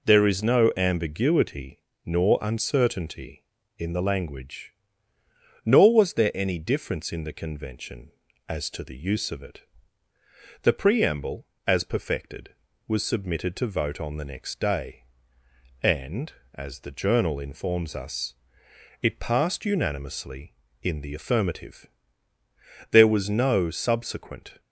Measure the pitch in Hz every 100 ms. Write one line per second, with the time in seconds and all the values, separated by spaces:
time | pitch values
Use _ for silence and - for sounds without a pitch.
0 | - 107 104 92 107 123 113 - 92 90
1 | 80 76 131 165 - 71 65 - _ _
2 | - 85 95 113 107 110 - 139 120 -
3 | 78 - 65 71 _ _ _ _ 85 85
4 | 95 98 82 67 65 - - _ _ _
5 | _ _ _ _ _ _ 110 135 208 233
6 | 196 - 104 - 98 87 85 143 - 85
7 | - 82 78 - 80 76 69 60 - 60
8 | 62 _ _ _ - 78 - - 73 65
9 | 85 107 - 73 67 - _ - _ _
10 | _ _ _ - - - - - 196 240
11 | 117 76 69 107 - _ - 92 - -
12 | - 69 - - - _ _ _ - 110
13 | - 110 95 - 92 - 120 90 73 73
14 | 76 76 69 65 - - 104 90 65 -
15 | _ _ _ _ _ _ - - 110 73
16 | 65 95 156 - _ - 69 - - -
17 | 98 117 90 69 71 67 92 90 82 69
18 | 67 - - _ _ _ _ - - _
19 | 117 - - 120 170 - 104 202 90 71
20 | 69 - - 67 73 _ _ _ 90 78
21 | 71 71 - 120 95 - 58 - - _
22 | _ _ _ _ _ _ - - - 113
23 | 110 107 101 107 131 107 85 - - 117
24 | - - - 67 - - _